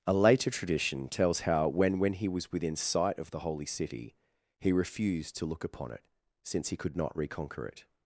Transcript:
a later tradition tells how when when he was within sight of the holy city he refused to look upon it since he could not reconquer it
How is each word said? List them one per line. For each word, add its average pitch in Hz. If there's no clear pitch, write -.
a 95
later 113
tradition 73
tells 87
how 78
when 95
when 98
he 95
was 90
within 82
sight 87
of 76
the 76
holy 76
city 58
he 95
refused 90
to 90
look 80
upon -
it -
since -
he 87
could 76
not 78
reconquer 73
it -